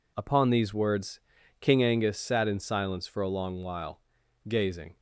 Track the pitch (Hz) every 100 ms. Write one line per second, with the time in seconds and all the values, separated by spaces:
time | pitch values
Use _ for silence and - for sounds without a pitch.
0 | _ - - 143 131 120 104 107 104 104
1 | 98 - _ _ _ _ - 131 120 117
2 | 110 95 - 117 107 101 - 104 98 92
3 | - 104 95 95 92 90 92 87 78 -
4 | _ _ _ _ 107 113 98 85 82 -